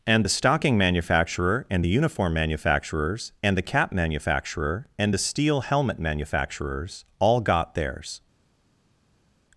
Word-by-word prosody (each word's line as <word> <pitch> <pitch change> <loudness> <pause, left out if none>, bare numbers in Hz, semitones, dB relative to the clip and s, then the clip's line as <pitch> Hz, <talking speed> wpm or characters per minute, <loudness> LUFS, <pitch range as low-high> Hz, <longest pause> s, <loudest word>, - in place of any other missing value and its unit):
And 110 -1 +5
the 100 - -2
stocking 155 - +3
manufacturer 90 -1 +2
and 90 -3 0
the 85 - 0
uniform 100 - +1
manufacturers 80 +4 -1
and 100 -2 +2
the 95 - 0
cap 95 - 0
manufacturer 80 - -2
and 105 0 +1
the 95 - 0
steel 145 +8 +1
helmet 140 -7 -1
manufacturers 75 -3 -5
all 120 +2 +5
got 85 -7 0
theirs. - - -6
95 Hz, 125 wpm, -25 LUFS, 80-110 Hz, -, And